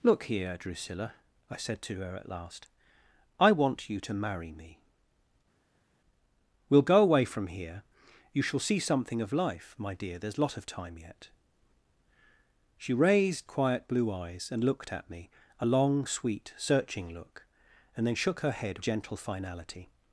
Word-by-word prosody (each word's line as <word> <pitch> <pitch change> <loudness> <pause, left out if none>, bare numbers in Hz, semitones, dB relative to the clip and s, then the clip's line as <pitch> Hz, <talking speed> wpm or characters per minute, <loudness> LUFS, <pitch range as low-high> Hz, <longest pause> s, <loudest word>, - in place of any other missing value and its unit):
"Look 230 -3 +6
here, 95 -7 -4
Drusilla," 85 -1 -8 0.4
I - - -9
said - - -5
to - - -7
her 95 -1 -8
at - - -13
last, 85 -1 -12 0.7
"I 200 +4 +10
want 140 - +1
you 105 -2 -4
to 105 - -6
marry 100 -5 -5
me. 80 +1 -19 1.9
We'll 145 0 +10
go 185 +8 +8
away 150 -10 +6
from 105 -3 -6
here; 90 +2 -11 0.5
you 140 - +1
shall 140 0 -1
see 205 +5 +2
something 130 -8 0
of 110 - -5
life, - - -2
my 100 -2 -6
dear, 90 -2 -9
there's 105 +3 -8
lot 150 -1 +1
of - - -11
time 90 -2 -10
yet." 85 0 -19 1.5
She - - -3
raised 185 +5 +4
quiet 130 -3 -1
blue 120 -3 +1
eyes 90 +3 -8
and 120 -1 -2
looked 135 +1 0
at - - -8
me, 85 +2 -15 0.3
a 120 - -3
long, 135 +3 +4
sweet, 110 -5 -3
searching 130 - 0
look, 85 -1 -16 0.5
and 115 - 0
then 120 -1 0
shook 185 -2 0
her 145 -2 0
head 100 -7 -6
gentle 110 -3 -3
finality. 90 -4 -9
105 Hz, 160 wpm, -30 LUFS, 90-135 Hz, 1.9 s, I